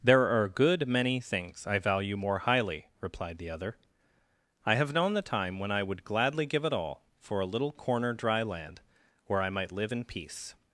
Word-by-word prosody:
"There 130 +1 +9
are 115 -3 +4
a 100 - -1
good 145 - +4
many 125 +1 +3
things 100 -7 -5
I 100 0 +3
value 100 0 0
more 100 0 -1
highly," 120 0 +2
replied 85 -1 -7
the 85 -1 -10
other. 80 - -7 0.9
"I 110 - +6
have 145 +3 +1
known 175 +5 +3
the 205 - +2
time 95 - -3
when 100 +1 -4
I 100 0 +2
would 95 -1 -6
gladly 135 +8 +1
give 150 +2 0
it 160 - +1
all - - -4 0.2
for 105 - -4
a 95 - 0
little 115 +10 -2
corner 120 -4 -1
dry 110 -1 +1
land 90 -8 -7 0.5
where 100 -1 +1
I 95 - 0
might 95 -1 -3
live 105 +5 -3
in 120 0 -3
peace." 90 -9 -10
110 Hz, 205 wpm, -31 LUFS, 95-125 Hz, 0.9 s, There